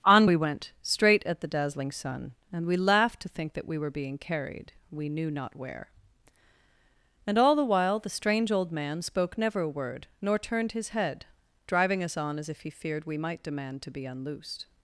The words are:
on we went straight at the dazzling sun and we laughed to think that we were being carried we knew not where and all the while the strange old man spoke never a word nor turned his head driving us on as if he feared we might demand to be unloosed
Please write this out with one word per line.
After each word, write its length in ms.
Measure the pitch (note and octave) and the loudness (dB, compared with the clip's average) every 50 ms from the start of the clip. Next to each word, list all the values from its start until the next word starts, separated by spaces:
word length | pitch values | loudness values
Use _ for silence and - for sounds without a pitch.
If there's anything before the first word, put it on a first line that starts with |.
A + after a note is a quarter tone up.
| - | 8
on 220 | F#3+ G3+ G#3+ A3 | 8 8 10 10
we 140 | F#3+ F3 | 8 6
went 340 | D#3 D#3+ D3+ D3 - - - _ _ | 4 2 0 -2 -6 -10 -14 _ _
straight 440 | - - - - G#3+ G#3 G#3 G3+ - | -4 -4 0 4 6 6 6 6 4
at 160 | E3 E3 - | -2 -4 -4
the 60 | - | -4
dazzling 440 | D3+ - D3+ D3 D3 C#3+ C#3+ C3+ C#3 | -4 -2 -2 -2 -2 -4 -4 -6 -6
sun 400 | - - - C#3 B2+ C3 B2 A#2+ B2 _ _ _ - | -6 -6 -8 -6 -6 -6 -8 -10 -12 _ _ _ -6
and 120 | E3+ E3+ | -4 0
we 120 | E3+ F3+ | 0 0
laughed 440 | F3+ F#3 G3 G3+ G#3 A3+ A#3 - _ | 2 4 6 6 6 4 2 0 _
to 80 | - F3+ | -14 -12
think 220 | _ - D#3+ D3+ _ | _ -8 -8 -6 _
that 140 | D3 - | -8 -8
we 100 | - D#3+ | -6 -6
were 140 | D3+ D3+ D3 | -4 -4 -4
being 260 | C#3 D3+ C#3 C3+ C#3 | -4 -6 -6 -6 -8
carried 540 | D3 - - E3+ D3+ C3+ - - - - - _ - _ _ | -10 -6 -4 -4 -4 -4 -6 -10 -12 -14 -18 _ -20 _ _
we 200 | - D3+ D3+ D3 | -8 -6 -6 -4
knew 200 | D3 D#3 D#3+ D#3 | -4 -2 -2 -2
not 280 | D3 C#3+ C3 - - | -2 -4 -6 -8 -10
where 320 | C#3+ C3 C3 - A#1 - _ _ - _ _ _ _ _ _ _ _ _ _ _ _ _ _ _ _ _ _ _ _ _ _ _ _ _ | -12 -12 -10 -10 -12 -12 _ _ -20 _ _ _ _ _ _ _ _ _ _ _ _ _ _ _ _ _ _ _ _ _ _ _ _ _
and 100 | G#3 G#3 | 2 4
all 160 | A3+ B3 C#4 D4+ | 6 6 6 6
the 120 | D4 C#4+ | 4 4
while 340 | A#3+ G3+ F#3 F3+ F#3 G3+ A3 | 4 4 4 4 2 0 -2
the 100 | - G3 | -4 -6
strange 400 | - - - G#3+ G#3+ A3 A3+ G#3 | -8 -2 0 2 2 2 2 2
old 220 | G#3+ F#3+ F#3 E3 | 2 0 0 0
man 300 | E3 D#3 D3 C#3+ D3+ E3+ | -4 -4 -4 -4 -4 -6
spoke 360 | E3+ - _ F#3+ F3+ F3 - | -6 -4 _ -2 -2 -2 -2
never 220 | - A3 A3 - G3+ | -2 -2 -2 0 -2
a 100 | E3 D#3 | -4 -4
word 380 | C#3+ C#3+ C3+ A#2+ B2 C3 - _ _ _ | -4 -4 -6 -6 -6 -10 -14 _ _ _
nor 180 | F#3+ G3 G#3 G#3 | -2 0 0 0
turned 320 | - - A#3 A3+ A3+ A3 | 0 -2 -2 -2 -2 -2
his 180 | - A3+ G#3+ - | -4 -6 -8 -4
head 360 | - A3+ G3 D#3 C3 - - _ _ _ _ _ _ _ _ | -2 -2 -2 -2 -4 -8 -14 _ _ _ _ _ _ _ _
driving 340 | - F#3 F3 F#3 F#3+ G3 F#3+ | 0 2 2 4 4 2 0
us 140 | F3 E3 - | -2 -4 -4
on 240 | E3 D3+ D3 D3 D3+ | -4 -4 -4 -4 -6
as 80 | D3+ | -6
if 140 | D#3 D3+ - | -8 -10 -10
he 80 | - D#3 | -10 -12
feared 360 | - - - D#3+ D3+ D3+ D3+ | -12 -8 -6 -4 -4 -4 -4
we 120 | D#3+ D#3 | -6 -6
might 260 | D3+ D#3 E3 E3+ - - | -4 -4 -4 -6 -6 -8
demand 380 | D#3+ D3 C#3+ C#3 C3+ C3+ C3+ | -8 -6 -6 -6 -8 -10 -10
to 100 | - D3 | -12 -10
be 140 | C3 C#3 C3 | -10 -10 -10
unloosed 600 | C3 B2+ C3 C3 D3 D3 - - - - - - _ _ _ | -8 -8 -8 -8 -8 -8 -10 -10 -12 -12 -12 -12 _ _ _